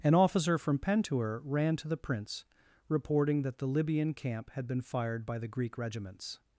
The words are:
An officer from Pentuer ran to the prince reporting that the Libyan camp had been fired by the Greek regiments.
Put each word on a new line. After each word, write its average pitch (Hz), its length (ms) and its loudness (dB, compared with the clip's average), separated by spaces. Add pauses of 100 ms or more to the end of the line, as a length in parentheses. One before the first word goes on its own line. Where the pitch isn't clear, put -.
An 151 120 6
officer 175 420 4
from 143 220 0
Pentuer 127 640 0
ran 147 340 2
to 156 100 -10
the 156 100 -2
prince - 480 -6 (440)
reporting 147 540 2
that 131 160 -4
the 135 80 -2
Libyan 151 460 0
camp 117 380 -6
had 131 160 -8
been 127 140 0
fired 117 440 -4
by 117 140 -6
the 113 80 -6
Greek 117 320 -4
regiments. 107 600 -8 (200)